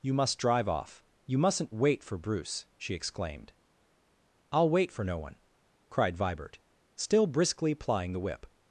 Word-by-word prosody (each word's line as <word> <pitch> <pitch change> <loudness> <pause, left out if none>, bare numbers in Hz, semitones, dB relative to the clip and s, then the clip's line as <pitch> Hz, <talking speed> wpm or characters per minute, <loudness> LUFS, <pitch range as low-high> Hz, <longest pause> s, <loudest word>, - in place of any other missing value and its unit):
you 135 0 -1
must 135 -2 +3
drive 120 -3 +3
off; - - -4 0.2
you 130 - -1
mustn't 180 - +3
wait 135 +6 +2
for 100 - -7
Bruce!" 100 +3 -4
she - - -5
exclaimed. - - -6 1.0
"I'll 160 +2 +5
wait 180 +3 +3
for 110 - -5
no 90 -2 -3
one!" 70 -5 -11 0.5
cried 85 - +1
Vibert, 90 -5 -4 0.4
still 215 0 +4
briskly 160 -2 +2
plying 90 -9 -2
the 90 - -3
whip. 95 -1 -6
125 Hz, 160 wpm, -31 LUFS, -, 1.0 s, I'll